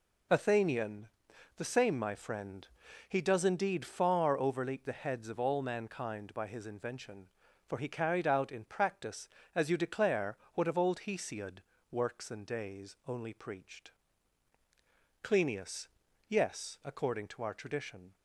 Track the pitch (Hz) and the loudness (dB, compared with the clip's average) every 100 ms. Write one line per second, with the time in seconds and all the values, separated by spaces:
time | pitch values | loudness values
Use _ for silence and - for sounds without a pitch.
0 | _ _ _ 170 - 208 185 120 107 104 | _ _ _ 4 6 6 6 2 0 -6
1 | 107 _ _ - - - 165 240 247 135 | -14 _ _ -20 -20 -10 2 4 4 4
2 | 107 101 - 110 101 95 - _ - - | 0 -2 -4 -4 -4 -10 -16 _ -20 -20
3 | - 190 165 190 185 180 196 175 123 - | -2 0 4 4 4 2 0 0 -4 0
4 | 180 180 156 139 135 127 127 135 - 123 | 4 6 4 4 2 2 -4 -4 -6 -4
5 | 151 127 110 113 127 143 131 117 113 - | -4 -4 -4 0 0 0 -2 -4 -6 -6
6 | 120 107 101 117 107 117 104 104 117 127 | -6 -6 -6 -6 -6 -6 -10 -8 -8 -8
7 | - 98 95 _ _ _ _ 131 147 - | -12 -16 -18 _ _ _ _ -6 -4 -2
8 | 160 180 156 139 135 123 110 - 196 - | 0 2 4 2 2 -6 -12 0 0 0
9 | 110 - - - - 175 156 175 165 - | -8 -8 -16 -20 -4 0 2 2 0 2
10 | 208 117 101 - - - 165 165 180 175 | 4 4 0 -6 -6 0 2 4 4 2
11 | - 190 - 107 98 92 _ _ _ 120 | -4 -6 -6 -6 -8 -10 _ _ _ 0
12 | 120 - - 110 101 117 101 98 98 - | 0 -2 -10 -10 -4 -4 -4 -8 -12 -12
13 | - 123 113 107 - 95 - - - _ | -8 -6 -6 -10 -10 -10 -12 -20 -20 _
14 | _ _ _ _ _ _ _ _ _ _ | _ _ _ _ _ _ _ _ _ _
15 | _ _ - 202 156 98 92 - - _ | _ _ 2 4 4 0 -6 -12 -12 _
16 | _ _ _ 214 110 - - - 139 - | _ _ _ 2 2 0 -12 -12 -12 -2
17 | 139 110 104 - 110 98 127 143 - 98 | -2 0 -6 -6 -6 -6 -6 -6 -6 -14
18 | 92 _ | -20 _